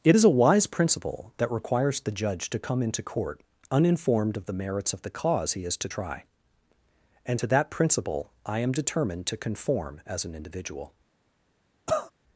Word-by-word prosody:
It 165 +5 +9
is 220 - +8
a 220 - +11
wise 195 +9 +7
principle 165 -8 0
that 120 0 0
requires 130 +4 0
the 105 -5 -5
judge 100 -4 -3
to 115 - -2
come 130 +2 -2
into 110 -3 -2
court - - -5 0.3
uninformed 130 -8 +3
of 100 - -9
the 105 - -6
merits 95 +1 -1
of - - -10
the - - -8
cause - - 0
he 95 - -8
is 90 -1 +1
to - - -5
try; - - -7 1.0
and 120 -1 -1
to - - -2
that 135 +3 +3
principle 160 -1 +1
I 105 +2 -3
am 125 +2 0
determined 130 - -1
to 110 - 0
conform 75 -10 -4
as - - -3
an 85 - -10
individual. 90 +4 -10
115 Hz, 175 wpm, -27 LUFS, 100-140 Hz, 1.0 s, a